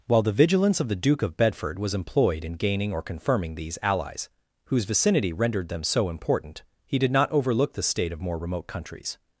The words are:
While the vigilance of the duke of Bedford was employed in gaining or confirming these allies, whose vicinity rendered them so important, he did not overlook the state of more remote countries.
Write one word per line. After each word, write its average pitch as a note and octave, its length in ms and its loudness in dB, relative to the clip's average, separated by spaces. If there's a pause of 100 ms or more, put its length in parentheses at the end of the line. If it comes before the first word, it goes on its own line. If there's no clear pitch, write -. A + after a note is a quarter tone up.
While A2+ 160 6
the G#2+ 80 2
vigilance F#3 480 4
of B2+ 100 -2
the G#2 60 2
duke C3+ 260 2
of F#2 160 -2
Bedford F2+ 420 0
was G2+ 140 -2
employed F#2 500 2
in E2 100 -6
gaining G2+ 380 -2
or E2 100 -2
confirming F2 540 -2
these D#2+ 260 -6
allies, F#2 480 -2 (360)
whose A#2+ 200 0
vicinity A2 460 2
rendered F#2+ 380 -2
them E2+ 140 -6
so G2+ 260 0
important, D#2+ 540 -4 (220)
he C3+ 140 -2
did B2+ 120 2
not C#3 200 2
overlook C3 420 2
the - 100 -4
state E2+ 280 -2
of D#2+ 80 -8
more F2 180 -4
remote E2+ 300 -6
countries. - 500 -10 (240)